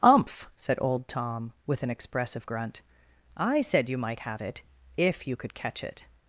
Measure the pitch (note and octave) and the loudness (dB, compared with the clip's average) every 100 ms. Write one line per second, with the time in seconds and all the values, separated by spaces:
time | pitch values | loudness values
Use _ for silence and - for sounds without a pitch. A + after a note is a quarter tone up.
0 | A#3+ C4+ - - - - - C3 C3 B2+ | 10 8 4 -6 -16 -8 -2 0 0 0
1 | B2+ C3 A#2+ A#2 A#2 - - C#3 B2 A#2 | -4 -6 -4 -6 -8 -10 -4 -2 -2 -2
2 | - B2+ B2 A#2 - A2+ A2+ - _ _ | -2 0 -2 -4 -4 -4 -4 -8 _ _
3 | _ _ _ - G3 D4 C4 D#3+ B2 B2+ | _ _ _ -4 0 2 4 2 2 -4
4 | A2+ A#2 A#2 A2 G#2 - - _ - - | -4 -6 -8 -6 -6 -8 -14 _ -10 0
5 | F3+ - - B2 A2+ - A#2+ - - - | 0 0 -6 -6 -8 -6 -8 -6 -8 -10
6 | - _ | -14 _